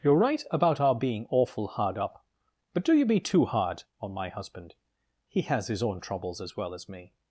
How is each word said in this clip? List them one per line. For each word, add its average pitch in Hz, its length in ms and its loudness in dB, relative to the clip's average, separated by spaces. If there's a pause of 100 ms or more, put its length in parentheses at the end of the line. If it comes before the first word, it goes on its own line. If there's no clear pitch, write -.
You're 143 120 6
right 262 340 2
about 160 300 2
our 139 160 4
being 117 340 -2
awful 123 380 2
hard 98 300 -2
up. - 280 -6 (480)
But 180 100 0
do 330 100 4
you 285 120 6
be 220 140 4
too 170 260 4
hard 90 380 -2 (180)
on 98 120 -8
my 95 160 -6
husband. 90 460 -12 (520)
He - 140 -2
has 117 260 -4
his 107 160 -2
own 98 180 -2
troubles 90 400 -6
as 92 160 -10
well 90 160 -6
as 90 160 -14
me. 92 240 -16 (160)